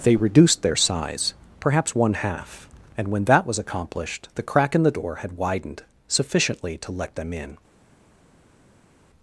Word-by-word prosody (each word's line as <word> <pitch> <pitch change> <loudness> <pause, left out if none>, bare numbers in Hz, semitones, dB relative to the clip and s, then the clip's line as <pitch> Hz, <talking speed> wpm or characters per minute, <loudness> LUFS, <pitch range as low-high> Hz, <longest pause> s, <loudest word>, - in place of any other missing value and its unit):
They 120 -1 +6
reduced 115 - +6
their - - +1
size, - - +1 0.2
perhaps 150 +2 +1
one 115 -4 +2
half, - - -7 0.3
and 110 -3 -4
when 100 -1 -2
that 135 +5 +6
was 115 -3 -3
accomplished 95 -5 -8
the - - -6
crack 140 -1 +1
in 165 - +4
the 150 - +5
door 85 - -7
had 90 0 -11
widened 95 +1 -5 0.2
sufficiently 85 -3 0
to - - -10
let 90 -3 -8
them 80 +2 -8
in. 75 -3 -11
105 Hz, 155 wpm, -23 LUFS, 90-130 Hz, 0.3 s, They